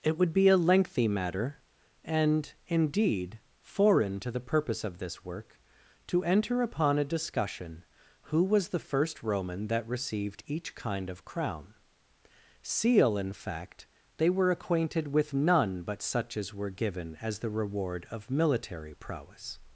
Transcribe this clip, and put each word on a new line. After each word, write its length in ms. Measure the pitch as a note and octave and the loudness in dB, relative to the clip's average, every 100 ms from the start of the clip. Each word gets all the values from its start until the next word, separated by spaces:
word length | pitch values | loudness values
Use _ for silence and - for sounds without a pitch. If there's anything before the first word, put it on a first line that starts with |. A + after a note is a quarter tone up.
It 140 | D#3 D#3+ | -2 2
would 160 | F3 | 2
be 140 | F3 F#3+ | 6 6
a 100 | F#3+ | 6
lengthy 500 | E3 F#3+ F3+ - A2 | 6 6 4 2 2
matter, 520 | G2+ F2+ F2+ B2+ - _ _ _ _ | 2 0 -2 -4 -6 _ _ _ _
and, 480 | - D#3+ D#3 D#3 D3 - - | -4 2 4 2 -2 -16 -2
indeed, 720 | E3 D#3 F#3+ G#3+ G2+ F2+ A2 _ _ | 0 2 2 2 0 -4 -10 _ _
foreign 580 | - - G#3 E3 G2+ G2 | -10 2 4 6 2 -2
to 100 | A#2+ | -4
the 80 | A#2+ | -6
purpose 440 | - D#3 D3 G#2+ | 0 -2 0 -4
of 140 | G#2 F2+ | -4 -6
this 260 | F2+ - | -8 -8
work, 360 | F2+ F2+ - - _ _ _ _ - | -10 -10 -12 -20 _ _ _ _ -2
to 160 | F3+ | -2
enter 380 | E3 G3 G#3+ B3 | 2 2 2 -2
upon 360 | B3 D#3 D3 C#3+ | -2 0 2 2
a 80 | |
discussion 800 | C#3+ E3 - C3+ G2+ - E2+ D#2+ - _ _ _ | 0 -2 -2 -2 -2 -6 -10 -12 -16 _ _ _
who 200 | - D#3 | -2 0
was 260 | F#3+ G#3 F3 | 2 2 0
the 100 | D#3+ | -6
first 440 | - C3+ D#3+ - | -2 0 0 -2
Roman 440 | A2 G2+ F#2 F2+ G#2 | -2 0 -2 -4 -2
that 200 | A2+ A2+ | -2 -2
received 560 | B2 - G#2+ G2+ - - | -6 -4 -4 -4 -6 -8
each 280 | D#3 - | -8 -8
kind 340 | - A#2 G2 F#2 | -8 -4 -4 -4
of 160 | F2+ | -8
crown; 480 | - E3+ C#3 D#2 D2 - _ _ _ _ _ _ _ _ | -10 -4 -4 -4 -12 -20 _ _ _ _ _ _ _ _
seal 560 | - - A#3 A#3+ B2+ G#2 | -8 -2 4 6 6 4
in 160 | G2 | -2
fact, 540 | F#2 - E2 F2 - - _ _ - | -6 -8 -8 -8 -16 -20 _ _ 0
they 120 | E3 | 0
were 220 | F#3 F#3 | 2 0
acquainted 560 | F3 - E3+ E3 E3 D3 | 0 0 0 0 -2 0
with 260 | D3 D3 | 0 2
none 500 | C#3 D#3 E3+ G#2 F2+ | 0 4 4 2 -2
but 180 | F2+ G2+ | -6 -6
such 360 | - A#2+ A2+ G#2+ | -2 -4 -2 -6
as 160 | G2 | -6
were 160 | G2+ G2+ | -6 -8
given 480 | F#2+ A2 F2+ E2 D#2+ | -2 -4 -2 -8 -6
as 180 | A2+ G#2 | -6 -4
the 100 | A2+ | -4
reward 560 | A2 G#2 G2+ F#2 F2+ - | -2 -2 -2 -4 -4 -8
of 180 | A2+ G#2+ | -12 -4
military 640 | C#3 D#3+ A#2+ - E2+ D#2 | 0 2 0 -2 -10 -10
prowess. 680 | D2+ - D#2 D2+ - - - - | -12 -10 -10 -12 -16 -14 -14 -16